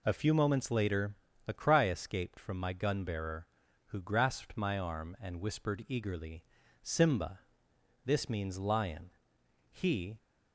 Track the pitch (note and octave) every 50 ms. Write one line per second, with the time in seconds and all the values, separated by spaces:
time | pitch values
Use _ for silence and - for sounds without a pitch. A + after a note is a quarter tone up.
0 | _ G#2+ G2 - - D3+ D#3 D#3 D3 D3 C#3+ C3 - - A#2+ A2 G#2+ G#2 G2+ G2+
1 | G2+ G#2 G#2 - _ _ _ - _ - G#2 - - D3 D#3 D3 A#2+ F#2+ F2+ -
2 | - - - F#2+ F2+ - - - - - F#2+ F#2 F2+ F#2 F#2 F#2 G#2 G2+ G2 G2
3 | F#2 F2+ E2 D#2+ D#2+ D#2+ D#2+ D#2+ D#2+ _ _ _ _ _ _ _ _ _ - G2+
4 | F2+ F#2+ G2+ A2+ B2+ C3 - - - - - A2 G#2 G2+ G2+ G2 F#2 E2+ D#2+ D#2+
5 | D#2+ E2 F#2 - G#2+ F#2 F2 E2+ F#2+ G#2+ - - _ A2 G2+ F#2 - - C3 A#2+
6 | G#2 G2+ F2+ E2 D#2+ D#2+ D#2+ D#2+ _ _ _ _ _ _ _ _ _ - - -
7 | E3 E3 C#3 G2+ D#2+ D#2+ F#2+ - _ _ _ _ _ _ _ _ _ _ _ _
8 | _ A#2+ C#3+ D3 - - A#2 G#2 G2 G2 F2+ F#2+ F#2+ G2+ G#2+ A2 G#2+ F2+ D#2 D#2+
9 | E2+ F#2 _ _ _ _ _ _ _ _ _ _ _ _ _ - - F#3 C#3+ G2
10 | F2 F#2+ A2 - _ _ _ _ _ _